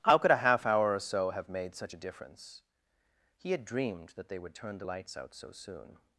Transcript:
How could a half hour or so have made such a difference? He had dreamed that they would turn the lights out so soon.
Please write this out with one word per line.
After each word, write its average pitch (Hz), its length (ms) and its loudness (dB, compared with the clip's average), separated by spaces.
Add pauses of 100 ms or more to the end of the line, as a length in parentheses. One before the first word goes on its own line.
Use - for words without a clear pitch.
How 147 140 8
could 165 140 4
a 139 60 8
half 123 280 4
hour 107 300 4
or 98 40 -2
so 95 300 0
have 95 180 -6
made 92 280 -6
such 101 180 -10
a 87 60 -14
difference? - 640 -14 (720)
He 180 160 -6
had 139 140 -2
dreamed 104 500 -4
that 92 140 -12
they 95 80 -6
would 87 180 -12
turn 104 240 -10
the 95 80 -10
lights 92 320 -8
out 64 180 -12
so - 180 -16
soon. - 460 -16 (220)